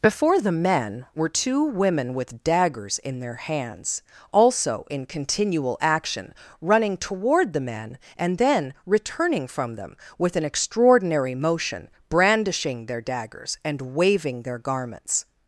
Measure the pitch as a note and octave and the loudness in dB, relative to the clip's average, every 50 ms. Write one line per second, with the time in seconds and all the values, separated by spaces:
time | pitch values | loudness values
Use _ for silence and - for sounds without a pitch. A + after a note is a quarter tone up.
0 | - G#3+ G#3+ - D4+ D#4+ F#4 F#4+ G3+ G3+ E3+ D#3+ E3+ F#3 F#3 C#3+ A2+ G#2 G2+ B2 | 4 2 2 4 2 4 4 4 2 2 0 2 2 2 2 2 0 -4 -8 -12
1 | B2+ _ _ D#3 D#3+ D#3+ - - - B3+ C4 C#4+ D4+ D4+ A#3+ F#3 G3 F#3+ F3 D3 | -14 _ _ -4 -4 -2 -2 -2 -2 0 0 0 0 0 0 2 2 2 2 0
2 | B2+ B2 B2+ C3 B2 - B2 A2+ _ D#3+ E3 F3 F#3 E3+ C3+ A#2 G2+ G2 - - | -2 -2 -4 -4 -6 -6 -10 -6 _ 2 2 4 2 2 0 -6 -8 -8 -8 -8
3 | _ C#3 C3 B2 B2 A#2+ A#2 - - - D#3 D3 B2+ A#2 G2+ F2 - - - - | _ -8 -8 -8 -8 -10 -10 -10 -8 -6 -4 -4 -4 -6 -10 -10 -8 -8 -8 -8
4 | _ _ - - - _ - G3+ A3+ B3 B3 - - D3 A2+ G2+ - - D3 C#3 | _ _ -20 -20 -16 _ 4 6 6 6 4 2 -2 -2 -2 -4 -6 -8 -8 -8
5 | C3 - - D#3 C#3 - - - G#3 G#3 F3 D#3 C3+ B2+ A#2 - - D#3+ D#3 D#3+ | -8 -8 -8 -8 -4 -4 -2 0 0 0 0 0 0 -2 -2 0 2 2 2 2
6 | - - - - F2+ - - - - - - _ D#3+ E3+ G#3+ A3+ A3 G#3 F#3+ - | 0 -4 -8 -8 -10 -14 -18 -20 -20 -20 -20 _ 2 2 4 4 4 0 -2 -4
7 | - - G3+ F#3 G3 B3 D4+ F4+ F#4 G#3+ D3+ D3 C3 B2 A2+ A2 A2 A2 C3 - | -6 -8 -8 -2 0 2 4 4 2 2 -2 -4 -4 -4 -8 -8 -10 -12 -14 -18
8 | _ - - - E3+ F3+ F#3 E3+ A#3+ C4+ D4 G#3 D3 C3 C3+ _ _ F3+ G3+ G#3 | _ -20 -8 -4 -2 -2 2 2 2 4 4 2 0 -4 -10 _ _ 0 0 0
9 | _ - - - E4 F4 D#4 F3+ C3 B2 - - C3 A#2 A#2 G#2 G2 D#2 - _ | _ -4 -4 -2 0 0 0 -2 -4 -4 -4 -6 -4 -4 -6 -10 -12 -14 -16 _
10 | - - - - E3+ F3 - D#3+ D#3 C#3+ - - - - - A3 A#3+ B3 B3+ B3 | -20 -20 -4 -2 -2 0 0 0 -2 -2 -2 -4 -6 -4 2 4 6 8 8 6
11 | F#3+ E3+ D#3+ D3 C3 C3 B2+ C3 D3 E3 E3+ E3 - - - F2+ - - _ _ | 4 2 2 2 0 0 -2 0 0 0 0 0 -4 -8 -8 -10 -12 -16 _ _
12 | _ _ D#3 E3+ F#3 G3 A3 A3 G#3+ G3 E3 - - D3+ B2+ A#2 A2+ A2+ B2 A#2 | _ _ 2 4 4 4 4 2 0 -2 -2 -2 -4 -4 -6 -6 -8 -8 -8 -6
13 | A2+ - B2+ B2 A2 A2 - - - - - _ - D#3 D3 C3 C3+ B2+ C3 D3+ | -4 -4 -6 -6 -6 -10 -14 -14 -12 -12 -12 _ -6 -6 -4 -4 -6 -4 0 4
14 | F3+ G3 G3+ F#3 D#3 C#3+ B2 A#2+ A#2 B2+ B2 A#2 - C#3 C3+ C3 B2+ A#2+ G#2+ - | 4 4 4 4 0 -4 -6 -4 -6 -8 -8 -6 -4 -4 -4 -2 -4 -6 -10 -14
15 | _ - - - - _ _ _ _ | _ -4 -4 -4 -4 _ _ _ _